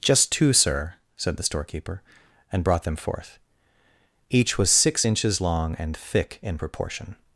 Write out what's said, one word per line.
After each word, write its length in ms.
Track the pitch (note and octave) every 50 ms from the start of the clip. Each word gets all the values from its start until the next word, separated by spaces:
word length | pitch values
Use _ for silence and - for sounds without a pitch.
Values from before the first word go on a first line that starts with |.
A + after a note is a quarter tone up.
"Just 300 | - - C#3 - - -
two, 200 | - - D#3 C#3+
sir," 440 | B2+ - - F2 C#2+ C#2 D2 E2 - _ _ _ _
said 220 | - - F2+ D#2+
the 60 | - -
storekeeper, 580 | - - D2+ D2 - - D#2 _ - F2 F2+ _ _ - - _ _ _ _ _ _
and 120 | - F#2+ E2+
brought 200 | F#2 F2+ E2+ -
them 120 | E2+ D#2
forth. 420 | - - - - - - - - _ _ _ _ _ _ _ _ _ _ _ _ _ _ _ _ _ _ _
Each 280 | - B2 A#2+ - -
was 140 | - G2+ -
six 340 | - - - D#3 D#3 - -
inches 380 | A2+ A2 - - A2 G2 -
long 340 | F#2 F2 E2+ E2 D#2+ D#2+ D#2+
and 200 | - E2 D#2 D#2
thick 440 | - - - - G#2+ - - - -
in 160 | - G#2 E2
proportion. 640 | D2+ D#2+ D#2 - - F2 F2 - - - - - _ _ _ _